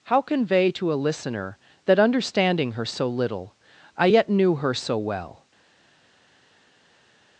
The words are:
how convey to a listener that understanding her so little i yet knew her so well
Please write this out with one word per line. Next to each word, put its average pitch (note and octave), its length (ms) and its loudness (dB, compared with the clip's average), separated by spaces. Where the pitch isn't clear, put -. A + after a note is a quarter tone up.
how C4 160 2
convey F#3+ 500 2
to F#3 200 -4
a D3 60 -2
listener A#2+ 640 -4
that F#3+ 140 4
understanding F#3 720 0
her A2+ 120 -6
so C3 220 -4
little A2+ 460 -6
i F3+ 120 2
yet G#3 240 4
knew F#3+ 260 2
her C3+ 180 -2
so B2 240 -4
well G2+ 480 -8